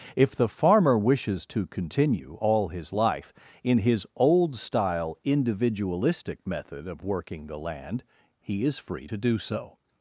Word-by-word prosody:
If 135 Hz, 0 st, +4 dB
the 120 Hz, -, +3 dB
farmer 155 Hz, -, +6 dB
wishes 110 Hz, -4 st, +1 dB
to -, -, -3 dB
continue 85 Hz, -, -1 dB
all 110 Hz, -3 st, +2 dB
his 85 Hz, -2 st, -10 dB
life -, -, 0 dB, 0.3 s
in 125 Hz, -1 st, +5 dB
his 115 Hz, -2 st, +1 dB
old 170 Hz, -2 st, +4 dB
style 85 Hz, -8 st, -2 dB
individualistic 120 Hz, -, 0 dB
method 70 Hz, +5 st, -7 dB
of 85 Hz, -2 st, -10 dB
working 90 Hz, -5 st, -5 dB
the 75 Hz, -1 st, -9 dB
land, 75 Hz, -4 st, -7 dB, 0.3 s
he 100 Hz, +1 st, -5 dB
is 145 Hz, -1 st, 0 dB
free -, -, -10 dB
to 110 Hz, -, -7 dB
do 115 Hz, +1 st, +1 dB
so. 85 Hz, -, -7 dB
105 Hz, 150 wpm, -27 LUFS, 85-125 Hz, 0.3 s, farmer